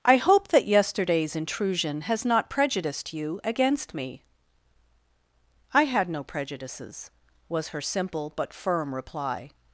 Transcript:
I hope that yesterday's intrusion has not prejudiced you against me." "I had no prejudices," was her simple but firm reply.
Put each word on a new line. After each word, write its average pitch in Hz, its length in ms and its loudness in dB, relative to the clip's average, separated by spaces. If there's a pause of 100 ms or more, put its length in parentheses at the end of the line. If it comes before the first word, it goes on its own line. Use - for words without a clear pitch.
I 262 140 8
hope 392 300 4
that - 180 6
yesterday's 180 680 2
intrusion 160 640 -2
has 214 240 -2
not 233 240 2
prejudiced 202 640 -2
you 156 300 -6
against 262 500 0
me." - 280 -8 (1500)
"I 294 100 6
had 240 260 0
no 147 140 -4
prejudices," 139 880 -10 (360)
was 160 220 -2
her 147 120 -6
simple 160 540 -4
but 147 180 -4
firm 156 420 -2
reply. 131 540 -6 (240)